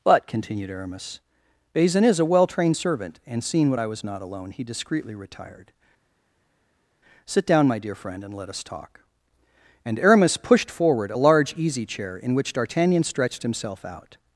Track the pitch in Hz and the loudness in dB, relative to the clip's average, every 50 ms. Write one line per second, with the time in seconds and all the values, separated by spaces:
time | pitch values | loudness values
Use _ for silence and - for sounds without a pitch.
0 | _ 202 190 139 _ - - 110 104 - 110 104 95 95 95 95 95 92 92 92 | _ 6 4 4 _ -2 -6 -6 -4 -6 -8 -8 -8 -8 -10 -10 -10 -10 -12 -12
1 | - - - - _ _ _ _ _ _ _ _ _ _ _ 160 165 180 170 196 | -14 -14 -16 -18 _ _ _ _ _ _ _ _ _ _ _ 2 2 2 4 4
2 | 220 247 196 160 160 160 180 180 185 180 - - 170 165 160 - - 180 160 113 | 4 4 4 4 2 4 4 4 4 4 2 0 2 2 0 0 -2 -4 -4 -4
3 | 98 85 - _ _ - 120 117 117 - - 165 151 139 131 120 113 110 110 107 | -6 -12 -12 _ _ -8 -8 -6 -6 -2 0 0 2 2 0 -2 -4 -6 -8 -8
4 | - 104 101 95 95 90 98 95 92 95 98 - 127 113 117 - - - 160 151 | -10 -10 -10 -10 -10 -12 -12 -12 -12 -12 -12 -12 -12 -10 -10 -12 -8 -6 -6 -6
5 | - 113 107 101 98 - - - 90 90 90 - 95 _ _ _ _ _ _ _ | -6 -8 -12 -14 -14 -16 -16 -16 -16 -18 -18 -20 -20 _ _ _ _ _ _ _
6 | _ _ _ _ _ _ _ _ _ _ _ _ _ _ _ _ _ _ _ _ | _ _ _ _ _ _ _ _ _ _ _ _ _ _ _ _ _ _ _ _
7 | _ _ _ _ _ - - 202 185 - 175 156 147 135 117 107 104 104 98 - | _ _ _ _ _ -2 -2 -2 2 4 4 4 4 4 2 0 -6 -8 -10 -10
8 | - 101 90 95 101 101 104 98 95 92 98 - - - 95 76 71 _ _ - | -12 -12 -12 -12 -12 -12 -12 -12 -12 -12 -12 -14 -12 -12 -14 -14 -14 _ _ -20
9 | _ _ _ _ _ _ _ _ _ _ _ _ _ _ _ _ _ 120 110 117 | _ _ _ _ _ _ _ _ _ _ _ _ _ _ _ _ _ -6 -4 2
10 | - 196 226 214 180 156 - - - - 247 - - - - - 170 165 139 113 | 6 6 8 8 6 4 2 -4 4 4 4 4 4 -4 -4 0 2 2 2 0
11 | 101 98 107 123 135 151 156 151 147 135 - 165 160 165 131 127 110 - - - | -2 -4 -2 4 6 6 6 6 4 0 -2 -4 -4 -2 -2 -4 -6 -8 -8 -8
12 | 104 92 92 92 - 123 123 135 131 - - 131 117 - - 165 170 180 180 170 | -8 -10 -10 -6 -2 0 0 0 -2 -2 -4 -4 -4 -2 0 2 2 4 4 2
13 | 160 - - - 127 120 - - - 120 113 - - 107 98 - - 90 87 - | 2 0 0 -2 -2 -2 -2 -4 -4 -4 -4 -4 -8 -10 -10 -10 -12 -14 -14 -14
14 | - _ - _ _ _ _ | -18 _ -20 _ _ _ _